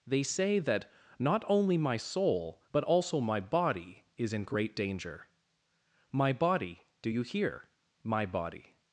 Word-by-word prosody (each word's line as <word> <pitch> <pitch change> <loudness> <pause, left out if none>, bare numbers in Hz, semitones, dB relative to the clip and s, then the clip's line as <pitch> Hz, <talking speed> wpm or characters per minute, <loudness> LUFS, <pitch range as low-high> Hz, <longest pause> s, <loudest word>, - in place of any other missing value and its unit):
They 135 +2 +2
say 190 +9 +2
that - - 0 0.3
not 220 - +2
only 200 -3 +5
my 135 -7 +1
soul 90 - -1
but 145 0 +3
also 170 0 +3
my 110 -4 0
body 95 - -1
is 115 -2 -2
in 105 -2 -2
great 105 +2 -2
danger 95 -5 -5 0.9
my 135 0 +4
body, 135 - +1 0.2
do 115 - -2
you 115 +2 0
hear, 200 - -2 0.4
my 110 -1 0
body!" 85 -3 -6
120 Hz, 150 wpm, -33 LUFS, 105-170 Hz, 0.9 s, only